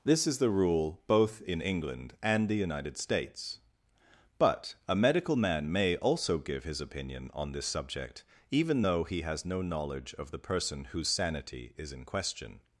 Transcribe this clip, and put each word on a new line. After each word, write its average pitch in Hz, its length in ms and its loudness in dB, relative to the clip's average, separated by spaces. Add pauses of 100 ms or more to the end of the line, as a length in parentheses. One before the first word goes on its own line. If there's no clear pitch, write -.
This 156 220 4
is 135 140 0
the 123 100 6
rule 87 560 4
both 107 380 4
in 85 180 -2
England 71 640 -4
and 110 260 2
the 104 140 0
United 73 340 -4
States. - 640 -4 (760)
But - 380 4 (120)
a 92 80 4
medical 147 400 4
man 80 340 2
may 92 280 4
also 117 400 2
give 69 260 -6
his 73 160 -8
opinion 65 540 -10
on 71 180 -6
this 69 140 -6
subject, 67 580 -8 (260)
even 147 340 2
though 87 200 4
he 85 200 -2
has 80 220 -4
no 92 160 -2
knowledge 73 540 -4
of 69 160 -10
the - 80 -10
person 76 480 -4
whose 82 220 -4
sanity 69 720 -4
is 73 140 -10
in 65 120 -12
question. 60 560 -8 (200)